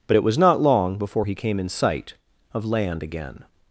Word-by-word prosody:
But - - +5
it 105 - +4
was 110 0 +1
not 180 -2 +6
long 100 -10 +3
before 105 +1 -3
he 100 - -4
came 100 +1 -4
in 95 -1 -4
sight 90 - -2 0.4
of 115 -1 -5
land 105 -7 -3
again. 80 -3 -10
100 Hz, 210 wpm, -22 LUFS, 90-110 Hz, 0.4 s, not